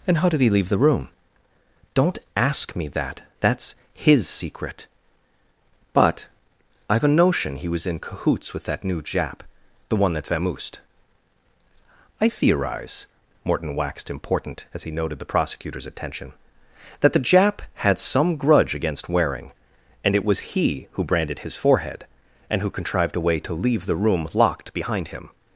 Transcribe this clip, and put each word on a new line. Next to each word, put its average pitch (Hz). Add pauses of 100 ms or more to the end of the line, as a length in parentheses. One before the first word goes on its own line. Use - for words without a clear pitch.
"And 175
how 175
did 160
he 123
leave 101
the 101
room?" 113 (840)
"Don't 156 (180)
ask 127
me 80
that! 71 (180)
That's - (180)
his 143
secret. - (1040)
But, 107 (640)
I've 113
a 147
notion 170
he 76
was 85
in 85
cahoots -
with -
that -
new 90
Jap, 82 (480)
the -
one 98
that 78
vamoosed. - (1400)
I 233
theorize," 65 (360)
Morton 78
waxed 73
important -
as 92
he 85
noted 78
the -
Prosecutor's 76
attention, 69 (680)
"that -
the 151
Jap 185 (160)
had 98
some 160
grudge 135
against 76
Waring, 71 (520)
and 101
it 104
was 101
he 120
who 95
branded 80
his -
forehead, 117 (420)
and 95
who 101
contrived 85
a 90
way 82
to -
leave 98
the 92
room 90
locked 104
behind 92
him. 60 (260)